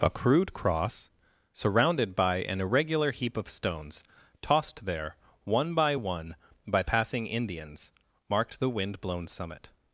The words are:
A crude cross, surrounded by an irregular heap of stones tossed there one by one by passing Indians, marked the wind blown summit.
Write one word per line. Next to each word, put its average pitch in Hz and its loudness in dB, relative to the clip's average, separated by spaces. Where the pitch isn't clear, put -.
A 85 4
crude 151 2
cross, 87 -2
surrounded 110 2
by 92 4
an 92 -2
irregular 147 2
heap 120 -4
of 107 -4
stones 78 -6
tossed - 2
there 80 -4
one 143 0
by 151 4
one 87 -4
by 98 2
passing 113 0
Indians, 85 -6
marked 107 0
the 131 0
wind 101 -4
blown 87 -4
summit. - -8